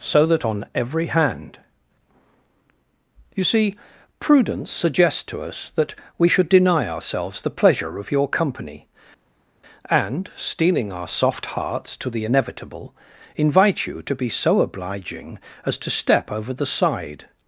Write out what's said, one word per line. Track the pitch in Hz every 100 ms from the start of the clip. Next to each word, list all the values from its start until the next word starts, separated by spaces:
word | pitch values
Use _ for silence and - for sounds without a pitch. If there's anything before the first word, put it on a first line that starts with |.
So | - 151
that | 160 165 113
on | 104 -
every | - 123 160 165
hand, | 165 143 76 73 - _ _ _ _ _ _ _ _ _ _ _ _ _ _ _ - - -
you |
see, | 180 220 214 - - - _ _
prudence | - 294 185 90 170
suggests | - 170 143 175 -
to | - -
us | 78 - - -
that | 151 - - -
we | 170
should | - 170
deny | 190 185 165 98
ourselves | 82 - 98 90 -
the | 139
pleasure | - 196 147 80 92
of | 98
your | 139 139
company, | - 160 - 76 76 _ _ - _ _ _ _ _ - - -
and, | 156 101 143 190
steeling | - - - 165 160 104
our | 90 87
soft | - 131 -
hearts | - - 80 120 - -
to | 131
the | 113
inevitable, | 107 135 - - - 80 131 _ - - - -
invite | 151 151 208 -
you | - 76
to | -
be | 135 123
so | - 160 208
obliging | 104 98 90 101 95 78 78 101 - - -
as | -
to | -
step | - - 196 -
over | 107 110
the | 131 143
side." | - 175 107 78 76 - _